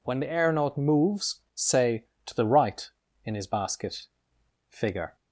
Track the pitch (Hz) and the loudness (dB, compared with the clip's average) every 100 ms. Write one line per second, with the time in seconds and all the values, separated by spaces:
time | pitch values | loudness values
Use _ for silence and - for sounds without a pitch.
0 | - 131 147 170 165 156 143 - 143 151 | -4 -4 -2 0 2 2 0 0 2 4
1 | 175 208 - - _ - - 131 123 113 | 2 0 -6 -8 _ -6 0 2 2 0
2 | _ _ - - 110 143 120 - - _ | _ _ -8 -2 4 4 4 -4 -18 _
3 | _ _ - 107 95 107 95 - 95 - | _ _ -8 -8 -4 -4 -4 -6 -8 -8
4 | - _ _ _ _ _ _ - 110 92 | -16 _ _ _ _ _ _ -4 -4 -2
5 | 82 _ _ | -8 _ _